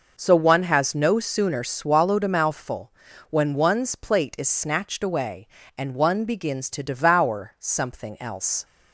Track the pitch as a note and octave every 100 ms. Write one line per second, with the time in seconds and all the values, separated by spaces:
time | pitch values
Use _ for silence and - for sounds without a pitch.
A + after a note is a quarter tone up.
0 | _ - - F3 D#3+ E3 F3+ D3 C#3 D3
1 | D3 A3+ - - G3 C3 - - D3 D3+
2 | F3+ G3+ G3 F3+ D#3 D3+ - G2+ G2+ _
3 | - - - D3+ D3 C#3+ E3 G#3+ B3+ -
4 | - G#3 C#3 - C3+ - D#3 D#3 G3+ -
5 | G3 E3 A#2+ F2+ G2+ - - - C3+ B2+
6 | D#3 G3 A3 A3+ D#3+ C3+ C3 - C3+ B2+
7 | E3 F3 C#3 G#2 F#2+ _ - - B2+ -
8 | G#2+ G#2 B2 F#2+ - - - _ _